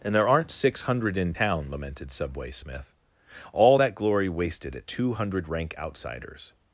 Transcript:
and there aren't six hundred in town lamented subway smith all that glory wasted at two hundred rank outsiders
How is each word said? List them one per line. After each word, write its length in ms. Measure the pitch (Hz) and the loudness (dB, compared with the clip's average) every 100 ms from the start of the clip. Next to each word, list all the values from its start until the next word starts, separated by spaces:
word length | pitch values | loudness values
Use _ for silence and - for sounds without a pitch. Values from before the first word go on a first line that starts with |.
and 140 | 104 | 2
there 120 | 107 107 | 2 6
aren't 220 | 147 165 | 4 4
six 320 | - - - | 2 2 2
hundred 360 | - 123 110 95 | -2 0 0 0
in 160 | 87 | -2
town 400 | 82 107 85 71 | 0 0 0 -4
lamented 400 | 71 69 69 67 | -8 -10 -10 -4
subway 400 | - 69 67 62 | -4 -4 -6 -6
smith 420 | 65 - 65 67 _ _ _ _ - - | -8 -8 -12 -14 _ _ _ _ -20 -8
all 260 | - 117 135 | 6 8 8
that 180 | 135 | 4
glory 340 | 98 107 101 95 | 2 0 2 0
wasted 460 | 82 85 - 69 | 0 -2 -2 -8
at 120 | 64 - | -10 -8
two 280 | - 123 | -2 -2
hundred 340 | 110 104 95 78 | -2 -2 -4 -4
rank 260 | 82 80 - | -6 -6 -8
outsiders 760 | 78 - 62 64 - - - _ _ | -10 -8 -8 -10 -14 -16 -18 _ _